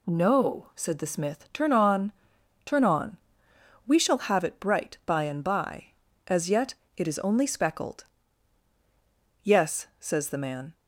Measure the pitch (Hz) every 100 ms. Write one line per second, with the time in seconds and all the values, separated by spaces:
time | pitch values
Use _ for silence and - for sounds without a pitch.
0 | - 165 180 269 - - - - - 151
1 | 151 - 147 151 - - 302 240 208 196
2 | 196 _ _ _ _ _ - 285 240 151
3 | - 180 _ _ _ _ _ _ - 320
4 | - 262 - 196 165 - 190 196 - -
5 | - 160 151 143 143 196 - - - _
6 | _ _ - 180 175 214 262 - _ -
7 | 165 143 190 226 277 - 160 - - -
8 | - _ _ _ _ _ _ _ _ _
9 | _ _ _ _ 202 202 156 - - _
10 | - 156 143 143 139 127 143 -